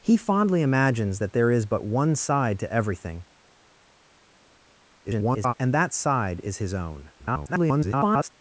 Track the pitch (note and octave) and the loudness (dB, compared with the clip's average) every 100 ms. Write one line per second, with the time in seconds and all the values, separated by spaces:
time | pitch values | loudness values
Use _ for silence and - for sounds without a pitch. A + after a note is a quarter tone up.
0 | - A3+ - G3 G#3 F3+ C#3 C3 C3+ A#2 | 4 2 4 2 4 2 2 4 2 2
1 | G2+ F#2+ G2+ A#2+ A#2 A#2+ G#2 A2 G#2 A#2+ | -2 -2 -2 2 4 2 2 -2 0 0
2 | D3+ D3 - C#3+ B2 G2+ - A2+ G#2+ F2+ | 0 0 0 0 0 -2 -2 -2 -2 -4
3 | F2 E2+ - _ _ _ _ _ _ _ | -8 -12 -14 _ _ _ _ _ _ _
4 | _ _ _ _ _ _ _ _ _ _ | _ _ _ _ _ _ _ _ _ _
5 | - G#2+ G#2+ C3 B2 A#2 B2+ D3 E3+ - | -4 -2 0 0 -2 0 0 2 0 -2
6 | D3+ C3 G2 F2+ G2+ F#2+ G2 F#2+ E2+ D2 | 0 0 0 -4 -8 -6 -4 -4 -6 -10
7 | C#2 _ - B2+ D3 F3 E3 C#3+ E3 C3+ | -16 _ -6 -6 -4 0 2 2 0 0
8 | G#3 A3 - _ | 2 0 -2 _